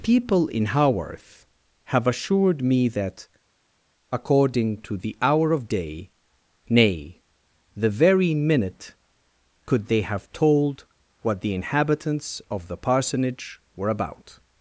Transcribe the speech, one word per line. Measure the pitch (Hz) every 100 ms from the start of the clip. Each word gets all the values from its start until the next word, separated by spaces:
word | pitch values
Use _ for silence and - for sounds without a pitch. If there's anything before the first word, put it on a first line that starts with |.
People | - 247 247 190 160
in | 110 107
Haworth | 139 147 104 78 - - - _ _ _ _
have | - 131 120
assured | 120 - 196 190 156
me | 127 127 123
that, | 110 98 - - _ _ _ _ _ _ _ _
according | 123 - 139 135 127 113 104
to | - 101
the | 107 -
hour | 131 156 160
of | 160 113
day | 101 80 80 - _ _ _ _ _ -
nay, | 117 110 85 73 - _ _ _ _ _ -
the | 110
very | 104 170 190 180
minute | 151 151 147 95 - - _ _ _ _ _ _ _ -
could | 123 101
they | 113
have | 92 101 -
told | - 156 147 147 139 - _ _ _
what | 117 98
the | 107
inhabitants | 92 92 143 151 151 156 147 - - -
of | 101 87
the |
parsonage | 87 - 131 131 131 127 127 - - _
were | - 101
about. | 107 90 - - - _ _